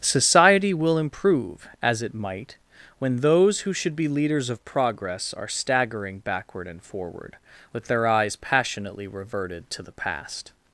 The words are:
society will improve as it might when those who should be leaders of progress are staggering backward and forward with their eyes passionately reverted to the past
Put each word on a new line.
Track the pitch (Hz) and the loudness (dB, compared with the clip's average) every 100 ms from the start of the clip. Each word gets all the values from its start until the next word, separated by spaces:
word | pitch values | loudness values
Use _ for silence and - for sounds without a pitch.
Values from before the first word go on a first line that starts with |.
society | - 139 - 175 180 196 196 | 2 2 6 8 8 6 2
will | 170 160 160 | 0 2 2
improve | 151 - 196 151 95 - - - | 0 0 2 2 0 -12 -20 -4
as | 120 113 | -2 0
it | 113 | -4
might | 110 101 95 131 - _ _ - _ | -6 -8 -8 -12 -20 _ _ -20 _
when | 131 123 | -2 2
those | 147 170 196 202 | 4 6 6 4
who | 202 | -4
should | 185 175 | -2 -4
be | 156 156 | -2 -2
leaders | 143 151 151 123 | 0 0 0 -2
of | 117 | -8
progress | - 143 123 107 95 92 - - | -4 0 0 -2 -8 -6 -8 -8
are | 107 | -8
staggering | - - 127 120 113 98 95 | -6 0 0 0 -4 -8 -8
backward | 104 92 - 95 90 | -6 -6 -8 -12 -12
and | 85 | -14
forward | - 98 90 - - - _ - _ | -12 -10 -10 -10 -16 -20 _ -20 _
with | 120 - | -12 -2
their | 120 113 | 0 4
eyes | 110 104 - | 4 2 -4
passionately | - 135 120 - 101 98 98 | 0 0 2 -6 -10 -10 -10
reverted | 98 98 104 92 85 - | -10 -8 -6 -6 -8 -12
to | - | -14
the | 95 | -14
past | - - 78 - - - _ _ | -8 -6 -6 -10 -14 -16 _ _